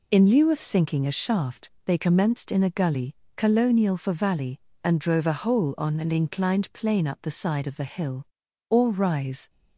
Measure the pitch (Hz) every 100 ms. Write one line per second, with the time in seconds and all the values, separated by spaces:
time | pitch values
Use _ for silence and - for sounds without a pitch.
0 | _ 202 196 254 311 311 - 196 160 143
1 | 139 - - 214 131 - - - - 170
2 | 180 175 214 240 - 196 190 - 180 135
3 | 127 - - - 214 214 247 233 214 185
4 | - 165 202 170 127 135 - - 175 165
5 | 170 165 160 143 220 247 151 - 156 156
6 | 160 160 160 - 185 196 196 - 220 208
7 | 151 - 160 - 175 147 143 135 135 -
8 | 147 131 - _ _ _ _ 233 247 190
9 | 190 147 131 131 - _ _